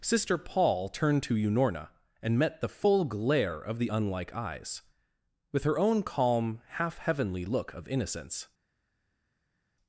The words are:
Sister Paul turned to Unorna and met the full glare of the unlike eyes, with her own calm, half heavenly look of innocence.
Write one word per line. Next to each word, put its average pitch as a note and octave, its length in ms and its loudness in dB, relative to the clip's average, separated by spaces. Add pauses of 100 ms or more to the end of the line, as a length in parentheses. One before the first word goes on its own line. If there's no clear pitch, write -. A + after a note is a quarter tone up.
Sister F#3+ 360 2
Paul G2+ 500 2
turned D3 340 2
to A#2+ 120 2
Unorna G#2 540 2 (320)
and A2+ 160 2
met D3+ 240 0
the A#2 80 -2
full G3 340 4
glare G#2+ 560 0
of A2+ 180 -6
the A#2 120 0
unlike G2+ 440 -2
eyes, F#2 500 -8 (680)
with C#3 140 -2
her D3 120 2
own G#3 280 2
calm, A#2 640 0
half - 320 -6
heavenly G#2 460 -2
look G#2 300 -4
of F2 140 -12
innocence. F#2+ 600 -6 (1400)